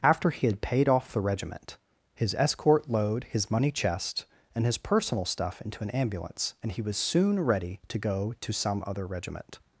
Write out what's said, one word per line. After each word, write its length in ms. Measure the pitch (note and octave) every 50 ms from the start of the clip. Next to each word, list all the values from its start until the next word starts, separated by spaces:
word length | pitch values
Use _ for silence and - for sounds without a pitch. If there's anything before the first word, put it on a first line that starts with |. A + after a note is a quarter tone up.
| -
After 260 | C#3+ D#3+ - - E3+
he 160 | - - -
had 140 | A#2+ G2+ -
paid 280 | - - B2 B2+ C#3 C#3
off 240 | C3 B2+ - - -
the 80 | G#2+
regiment, 560 | F#2+ G2+ G2 F#2+ - F2 - - - - - _ _ _ _ _ _ _ _
his 200 | - A#2+ G2 -
escort 540 | - C#3+ D3+ - - - D3+ D3+ D3+ - C#3+
load 360 | A2+ G#2+ G#2 G#2 G#2+ A#2+ -
his 260 | - - A2 - -
money 200 | A2 A2+ C3+ D3
chest 540 | C#3 - - F#2+ E2+ - - - - - - _ _ _ _ _ _
and 100 | A#2 A#2
his 120 | A#2+ A#2
personal 480 | - - - G3+ A3 - - - G#2 F2+
stuff 360 | - - - F2 F2+ - -
into 220 | - G#2+ - - G#2+
an 60 | G2+
ambulance, 640 | - C3 C3+ A2 G2 F2 E2+ F2 - - - - - _
and 100 | - A#2
he 100 | - -
was 160 | A2 G#2 G2+
soon 420 | - - - - F3 F#3+ G3+ G3+ G3
ready 400 | E3 B2+ G#2+ F#2+ F2+ F2 F#2+ - -
to 100 | _ -
go 360 | A2 G#2 G#2+ G2 G2 G2+ A2 A#2 _
to 100 | - -
some 320 | G#2+ - - G#2+ G2+ G2+ F#2
other 220 | G2 G2 G2+ F#2+
regiment. 520 | F#2 F#2+ F2+ - - E2 E2 - - - - _ _ _ _